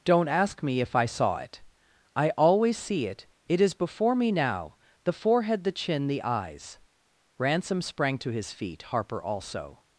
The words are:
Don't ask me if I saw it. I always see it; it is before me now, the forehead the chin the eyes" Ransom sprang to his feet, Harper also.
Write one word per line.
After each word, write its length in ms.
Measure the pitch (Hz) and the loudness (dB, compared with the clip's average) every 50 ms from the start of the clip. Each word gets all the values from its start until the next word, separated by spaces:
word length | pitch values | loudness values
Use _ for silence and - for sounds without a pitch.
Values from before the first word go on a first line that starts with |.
| _ | _
Don't 240 | - 175 170 175 | 4 4 4 4
ask 360 | 147 147 175 196 202 - - - | 2 2 0 0 0 -2 -4 -2
me 180 | 143 127 127 | 0 0 0
if 140 | 123 - - | 0 2 2
I 100 | 123 117 | 2 2
saw 320 | 117 - - 131 104 85 | 2 0 0 0 0 0
it. 240 | - - - - - - - _ _ _ _ _ _ _ _ _ | -2 -8 -12 -16 -20 -20 -20 _ _ _ _ _ _ _ _ _
I 160 | - 147 156 | 0 0 0
always 460 | - - 151 165 185 208 226 233 226 | 2 4 6 6 6 6 4 2 0
see 280 | - - - 208 165 117 | -2 -4 -4 -2 -2 -2
it; 200 | 95 98 - - - _ _ _ | -4 -6 -10 -16 -20 _ _ _
it 140 | - 170 175 | -2 2 2
is 120 | 202 196 - | 2 2 2
before 420 | _ 180 165 - - 214 233 254 | _ -4 -4 -2 0 0 2 2
me 160 | 247 240 226 | 2 2 2
now, 440 | 208 170 139 127 101 90 80 76 - _ _ _ _ _ _ | 2 2 2 0 0 -2 -6 -10 -14 _ _ _ _ _ _
the 100 | 175 170 | -4 -4
forehead 500 | - - 220 233 247 214 214 226 202 175 | 0 2 4 4 4 2 0 -2 -2 -2
the 80 | 196 | -4
chin 380 | 180 - - - 160 143 143 | -4 -4 -4 -2 -2 0 0
the 140 | 139 139 135 | 0 -2 -2
eyes" 560 | - 120 123 110 95 82 76 71 - - - - - _ _ _ _ _ _ _ _ _ _ | -2 -2 -2 -2 -4 -6 -12 -16 -18 -18 -20 -20 -20 _ _ _ _ _ _ _ _ _ _
Ransom 440 | - 127 135 151 180 - - 196 185 | -2 0 0 0 0 0 -2 -4 -4
sprang 360 | 165 - - - 147 139 135 127 | -4 -6 -4 -2 0 0 0 -2
to 100 | - 135 | -4 -4
his 220 | 113 113 101 - | -4 -4 -6 -6
feet, 320 | - - 110 92 78 - - | -8 -8 -8 -8 -8 -10 -10
Harper 380 | - - 117 107 - 117 98 | -4 -2 -2 -2 -2 -8 -6
also. 600 | - 98 107 98 - - - 98 73 71 67 _ _ _ _ | -4 -4 -6 -6 -6 -8 -10 -10 -10 -10 -16 _ _ _ _